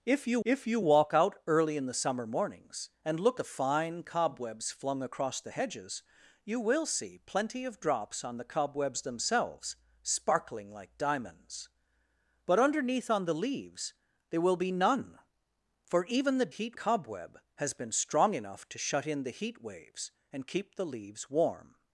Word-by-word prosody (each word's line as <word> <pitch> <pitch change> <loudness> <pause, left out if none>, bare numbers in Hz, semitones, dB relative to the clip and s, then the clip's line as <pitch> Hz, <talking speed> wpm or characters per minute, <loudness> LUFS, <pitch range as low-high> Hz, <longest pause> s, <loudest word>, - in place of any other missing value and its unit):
If 275 +3 +3
you 240 0 +2
if 260 +4 +2
you 230 0 +2
walk 150 -5 +7
out 165 +6 +6
early 155 -1 +4
in 140 - -2
the 125 - -5
summer 125 0 0
mornings 110 - -4 0.2
and 155 +1 -1
look 245 +7 +4
the - - -3
fine 160 +5 0
cobwebs 125 -10 -2
flung 135 0 -3
across 130 0 -3
the - - -12
hedges, 255 +3 -5 0.4
you 230 +2 -3
will 245 +8 +3
see 90 - -2
plenty 220 +6 -2
of 250 -7 -7
drops 130 -7 -1
on 120 -1 -7
the 120 - -7
cobwebs 145 -2 -1
themselves 115 -3 0 0.3
sparkling 100 +10 +1
like 100 -3 -16
diamonds; 140 - -3 0.8
but 180 - +5
underneath 255 -3 +3
on 210 -4 +3
the 165 -2 0
leaves 150 - -4 0.4
there 165 - +1
will 185 +1 +5
be 185 +1 0
none, 225 +7 +2 0.7
for 175 +1 +2
even 270 +2 +2
the 245 - +1
heat 225 +3 -7
cobweb 230 +3 -2 0.2
has 145 -2 -1
been 115 -3 -9
strong - - +5
enough 100 0 -8
to - - -11
shut 145 0 0
in 145 -3 -2
the 125 - -5
heat 225 - -7
waves - - -9 0.2
and 270 -2 -9
keep 190 0 -4
the 195 - -3
leaves 105 - -9
warm. - - 0
165 Hz, 170 wpm, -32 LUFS, -, 0.8 s, walk